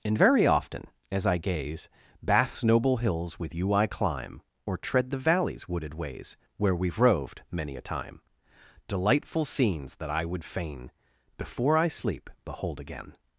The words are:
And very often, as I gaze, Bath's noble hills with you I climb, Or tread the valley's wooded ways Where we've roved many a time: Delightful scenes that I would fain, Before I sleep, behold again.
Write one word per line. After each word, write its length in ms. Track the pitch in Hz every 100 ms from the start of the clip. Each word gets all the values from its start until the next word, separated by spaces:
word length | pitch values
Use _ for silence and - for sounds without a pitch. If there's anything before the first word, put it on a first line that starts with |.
And 140 | - 107
very 300 | 202 277 147
often, 380 | 76 - 73 - _ _
as 140 | 95
I 120 | 98 87
gaze, 520 | 92 85 69 80 - _ _ _
Bath's 400 | - 104 123 -
noble 340 | 113 117 131 123
hills 420 | 113 82 87 -
with 160 | 80
you 200 | 85 95
I 120 | 101 107
climb, 560 | - 95 69 50 - _ _ -
Or 120 | 92
tread 320 | - 131 127
the 80 | 135
valley's 500 | 143 180 131 60 -
wooded 260 | 87 76
ways 420 | 78 76 65 - - _ -
Where 200 | 101 90
we've 220 | 90 82
roved 440 | 123 85 67 - -
many 240 | 85 73 67
a 60 |
time: 400 | - 73 - - _ _ _ _ - - -
Delightful 560 | 95 95 135 - 165
scenes 520 | 151 - 117 80 67 -
that 140 | 76
I 140 | 78
would 200 | 85 87
fain, 460 | - 98 82 69 62 _ _ _ _ -
Before 380 | - - 127 156
I 120 | 165
sleep, 420 | - 113 71 - -
behold 360 | - - 90 73
again. 360 | 71 64 50 - _